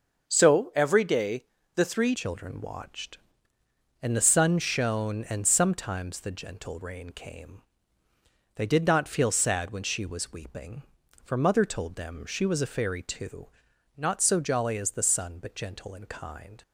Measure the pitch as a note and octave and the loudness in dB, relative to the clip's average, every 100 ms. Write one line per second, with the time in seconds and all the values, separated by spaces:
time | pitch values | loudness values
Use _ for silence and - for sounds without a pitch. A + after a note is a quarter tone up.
0 | _ _ _ - E3 D#3 C4+ D3 C#3+ G3+ | _ _ _ 6 8 8 4 0 4 4
1 | F3+ C#3 G#2 B2 _ _ _ - E3+ - | 4 0 0 -4 _ _ _ 0 0 2
2 | A#3+ B3 - F2 F#2 G2+ - F2 - - | 0 0 -4 -6 -8 -10 -8 -10 -12 -14
3 | - - _ _ _ _ _ _ _ _ | -14 -16 _ _ _ _ _ _ _ _
4 | A#2+ A#2 - E3+ E3 E3+ - - A#2+ A2 | -2 4 6 6 6 4 0 0 0 0
5 | G#2+ G#2+ A2+ G#2 G2+ - F3+ F3+ - F#2 | -2 -4 -4 0 2 4 4 0 -4 -6
6 | F2+ - G2+ F#2 E2+ F2+ - E2+ F2+ F2+ | -6 -8 -8 -8 -12 -10 -10 -8 -10 -10
7 | F2 - - E2 D#2+ F#2 _ _ _ _ | -12 -14 -14 -14 -16 -20 _ _ _ _
8 | _ _ _ _ _ - A2 D#3 E3 D#3+ | _ _ _ _ _ -6 2 4 6 2
9 | C#3+ - A#2+ - A#2+ F2+ F2+ G2+ F#2+ - | 2 0 2 2 2 0 -2 -6 -4 -4
10 | F#2 E2+ - E2+ D#2 - E2+ B2 - _ | -6 -6 -8 -10 -14 -14 -12 -14 -16 _
11 | _ _ - B2+ D#3+ G#3 G3+ - E2+ F#2 | _ _ -4 2 4 4 2 -2 -6 -8
12 | E2+ E2 E2 - F#3+ D#3+ C3+ - G#2 F2+ | -10 -10 -8 -2 0 0 -2 -2 -2 -2
13 | - - G2 F2+ - _ _ _ _ - | -6 -10 -10 -10 -16 _ _ _ _ -6
14 | D3+ G3 - F#3+ D3 B2+ A#2 G#2+ G2+ - | -4 0 2 2 2 0 0 -2 -4 -2
15 | - - F2 E2+ - - G2 F#2 G2+ G2 | 0 0 -2 -10 -12 -10 -10 -10 -14 -14
16 | G2 - E2 D2+ F#2+ A2 _ | -14 -12 -10 -12 -16 -20 _